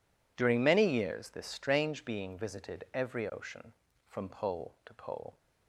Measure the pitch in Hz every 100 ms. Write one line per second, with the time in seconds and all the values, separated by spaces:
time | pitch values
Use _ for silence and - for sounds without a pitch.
0 | _ _ _ - 123 120 135 185 208 123
1 | 95 - - - - - - 143 151 139
2 | - 107 95 92 107 98 - 87 - -
3 | 127 120 101 - - - 117 _ _ _
4 | _ - 95 - 101 87 - _ - 113
5 | - 50 50 _ _ _